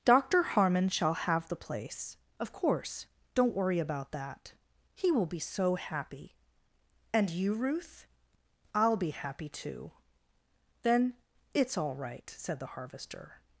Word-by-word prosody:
Doctor 265 +8 +8
Harmon 190 - +4
shall 160 -4 +3
have 165 0 +1
the - - -3
place, - - -7 0.2
of - - -4
course. - - -1 0.3
Don't 250 -2 +5
worry 185 -2 +2
about 145 -4 -3
that!" 140 -2 -8 0.4
"He 370 -2 +3
will 240 - +4
be 170 +1 -6
so 180 +3 +1
happy!" 180 - -7 0.8
"And 215 -4 +5
you, 185 +4 0
Ruth?" 270 +9 -3 0.7
"I'll 220 +1 +5
be 175 -6 -1
happy 145 +1 -7
too!" 140 - -9 0.9
"Then 245 +1 +4 0.4
it's 265 -2 +2
all 150 -4 -1
right," 135 -3 -9
said - - -5
the - - -7
Harvester. - - -12
185 Hz, 135 wpm, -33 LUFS, 160-240 Hz, 0.9 s, Doctor